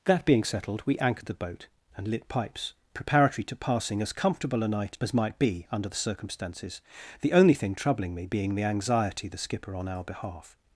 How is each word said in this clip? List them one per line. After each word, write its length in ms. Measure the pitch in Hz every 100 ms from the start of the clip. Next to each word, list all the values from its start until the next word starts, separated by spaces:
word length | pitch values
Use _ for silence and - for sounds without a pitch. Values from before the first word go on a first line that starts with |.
That 200 | - 185
being 180 | - 123
settled, 380 | - 101 - 107
we 120 | - 139
anchored 300 | 127 113 -
the 60 |
boat, 340 | 104 87 - - _ _
and 120 | - 98
lit 200 | 113 -
pipes, 460 | 127 104 - - _ _
preparatory 500 | - - 147 139 -
to 100 | -
passing 460 | - - 117 - 104
as 120 | 107
comfortable 500 | - 196 175 139 120
a 40 | 110
night 300 | 107 101 -
as 140 | 123
might 240 | 123 107 -
be 300 | 131 87 -
under 180 | 107 101
the 60 |
circumstances, 840 | - - 101 110 - 90 87 95 - _ - - -
the 120 | -
only 200 | 180 185
thing 220 | 139 101
troubling 400 | 95 147 117 92
me 100 | 87
being 300 | 90 107 98
the 80 | 98
anxiety 640 | 104 104 101 117 101 - 95
the 100 | 95
skipper 380 | - 110 -
on 120 | 95 95
our 160 | 92
behalf. 540 | 87 98 101 82 - _ _